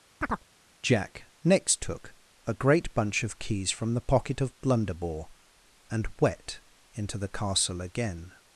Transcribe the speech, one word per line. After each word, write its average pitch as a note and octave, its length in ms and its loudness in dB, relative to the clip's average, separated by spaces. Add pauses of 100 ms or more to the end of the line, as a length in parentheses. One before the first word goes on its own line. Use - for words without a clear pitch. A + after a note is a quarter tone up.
(840)
Jack - 420 0 (180)
next - 380 4
took - 320 -8 (320)
a A2+ 80 0
great C#3+ 420 4
bunch G#2 280 0
of G#2+ 160 -6
keys G2 320 -2
from A#2 240 -2
the B2 60 0
pocket - 400 2
of C3 200 -4
Blunderbore F2 680 0 (640)
and A2 160 0 (140)
wet - 400 -2 (320)
into G#2 240 -6
the G2 120 -4
castle F#2+ 520 -2
again. F2+ 520 -6 (220)